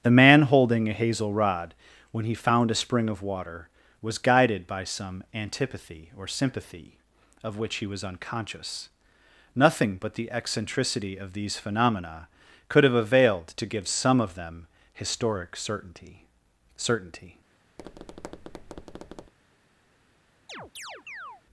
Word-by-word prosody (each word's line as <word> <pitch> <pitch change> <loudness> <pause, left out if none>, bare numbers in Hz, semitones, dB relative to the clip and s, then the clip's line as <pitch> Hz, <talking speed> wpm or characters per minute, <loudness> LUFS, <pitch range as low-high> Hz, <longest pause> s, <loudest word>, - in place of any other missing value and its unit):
The 120 - +4
man 135 +4 +11
holding 125 -6 +4
a - - -3
hazel 110 0 -2
rod 95 -6 -1 0.4
when 115 -1 -5
he 115 - -2
found 120 +1 +2
a - - -1
spring 115 +1 0
of 105 -3 -6
water 90 -4 -9 0.3
was 110 0 -5
guided 125 -8 +4
by 95 0 -8
some 95 +1 -8
antipathy 105 - -8
or 95 -1 -14
sympathy 125 - -6 0.4
of 110 -1 -8
which 110 -1 -4
he 110 - -6
was 100 -1 -9
unconscious; 100 +3 -9 0.7
nothing 135 - +3
but 110 +2 -9
the 115 +1 -8
eccentricity 115 -4 -3
of 95 -2 -14
these 105 -1 -6
phenomena 105 -8 -2 0.4
could 150 -1 +7
have 135 -3 +6
availed 110 -7 +4
to - - -8
give - - -6
some 130 -1 +3
of 95 -5 -6
them 85 -1 -14 0.3
historic 95 -7 -4
certainty 100 -5 -10 0.5
certainty. - - -5
110 Hz, 120 wpm, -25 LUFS, 95-120 Hz, 0.7 s, man